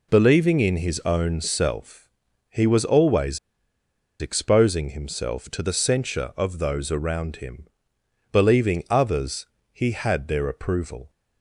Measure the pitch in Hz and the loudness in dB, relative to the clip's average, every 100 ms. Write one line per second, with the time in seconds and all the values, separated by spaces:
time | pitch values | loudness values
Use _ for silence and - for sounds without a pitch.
0 | _ 107 113 156 170 160 101 90 87 78 | _ 6 6 6 4 2 2 0 -2 -2
1 | 87 85 85 82 - - 76 55 - - | -2 0 0 -2 -4 -2 -2 -2 -12 -20
2 | _ _ _ _ _ - 110 113 - 139 | _ _ _ _ _ 0 2 2 4 4
3 | 160 95 69 69 _ _ _ _ _ _ | 4 2 0 -6 _ _ _ _ _ _
4 | _ _ 76 - - 107 113 85 71 71 | _ _ -8 -6 2 4 4 0 -6 -8
5 | 73 - 62 64 - - 85 87 - 127 | -10 -8 -8 -8 -10 -6 -4 -2 0 0
6 | 127 - 64 - 95 90 76 71 71 76 | -2 -6 -8 -6 -6 -4 -4 -4 -4 -4
7 | 80 82 80 78 65 67 73 _ _ _ | -4 -4 -6 -8 -14 -14 -20 _ _ _
8 | _ _ _ 104 101 123 110 85 - 123 | _ _ _ 4 4 4 2 -2 0 0
9 | 123 76 69 - - _ _ - 123 107 | 2 -2 -4 -8 -14 _ _ -4 -4 -2
10 | 117 82 69 76 71 - - 90 80 62 | -2 -2 -2 -4 -4 -6 -2 -2 -4 -12
11 | 65 _ _ _ | -18 _ _ _